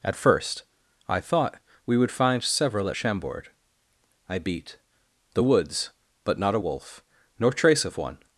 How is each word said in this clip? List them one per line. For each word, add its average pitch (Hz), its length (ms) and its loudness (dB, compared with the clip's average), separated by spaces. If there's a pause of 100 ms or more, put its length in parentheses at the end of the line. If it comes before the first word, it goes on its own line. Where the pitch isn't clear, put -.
At - 120 -4
first - 480 0 (440)
I 92 120 -2
thought 156 400 -2 (260)
We 120 120 2
would 123 140 2
find 127 320 2
several 104 460 -2
at - 80 -4
Chambord. 80 540 -6 (760)
I 92 120 -6
beat 85 380 -8 (580)
The - 80 2
woods, 110 480 2 (340)
but - 140 -2
not 101 160 0
a 110 40 0
wolf, 82 480 -6 (340)
nor 117 140 4
trace 156 320 4
of - 140 -6
one! 73 200 -8 (200)